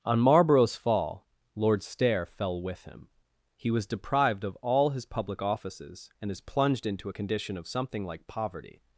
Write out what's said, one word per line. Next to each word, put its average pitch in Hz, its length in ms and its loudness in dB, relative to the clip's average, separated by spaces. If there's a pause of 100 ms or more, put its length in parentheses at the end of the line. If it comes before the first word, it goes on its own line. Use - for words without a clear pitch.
On 117 160 2
Marlborough's 139 560 6
fall, 87 520 -2 (280)
Lord 107 280 2
Stair 107 420 0
fell 90 340 -6
with 90 260 -8
him. - 240 -18 (460)
He - 140 -4
was 113 160 0
deprived 117 580 0
of 98 200 -6
all 135 260 2
his 131 160 -6
public 101 380 -6
offices, 98 680 -6 (100)
and 104 120 -6
is 90 100 -8
plunged 139 460 0
into 101 220 -6
a 98 40 -6
condition 101 460 -4
of 85 100 -10
something 127 380 -6
like 82 200 -10
poverty. 82 560 -10 (160)